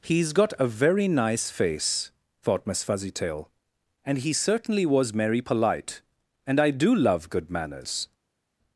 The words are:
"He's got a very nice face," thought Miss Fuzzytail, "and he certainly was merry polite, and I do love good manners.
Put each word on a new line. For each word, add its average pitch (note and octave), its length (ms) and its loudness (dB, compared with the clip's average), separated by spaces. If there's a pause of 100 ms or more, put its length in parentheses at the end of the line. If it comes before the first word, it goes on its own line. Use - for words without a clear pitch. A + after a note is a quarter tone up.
"He's E3 320 0
got G#3 260 4
a C3 80 4
very D#3 400 2
nice A2+ 440 0
face," - 600 -2 (300)
thought G2 260 0
Miss F#2+ 180 -4
Fuzzytail, F#2 640 -4 (560)
"and C#3 140 -2
he C#3+ 140 -2
certainly G#3 520 -2
was C3+ 280 2
merry A2 280 0
polite, A2 600 -2 (440)
and C3+ 140 2
I D3+ 100 4
do D3 240 2
love G#2 360 2
good E2 200 -4
manners. D2 580 -8 (680)